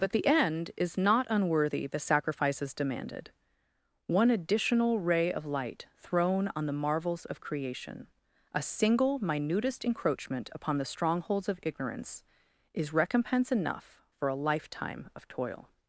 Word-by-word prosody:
But 195 0 0
the 220 - +2
end 170 - +4
is 175 +1 -2
not 215 +7 +5
unworthy 165 -9 +2
the 140 +2 -4
sacrifices 145 -2 +1
demanded. 135 -3 -5 0.8
One 210 +8 +5
additional 230 +3 +3
ray 170 -1 +3
of 155 - -5
light 140 -5 -4
thrown 185 +3 +1
on 155 0 -2
the 145 - -2
marvels 160 +4 -1
of - - -8
creation 135 -4 -7 0.4
a - - -1
single, 260 +6 +3
minutest 185 - -1
encroachment 145 - -2
upon 150 -2 -2
the 135 - -2
strongholds 175 +7 -1
of 185 -2 -3
ignorance 135 -6 -6 0.5
is 155 -1 -4
recompense 245 - +2
enough 215 -10 -2 0.2
for 140 - 0
a 135 - -2
lifetime 150 +2 -3
of - - -17
toil. - - -7
170 Hz, 140 wpm, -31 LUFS, 150-215 Hz, 0.8 s, not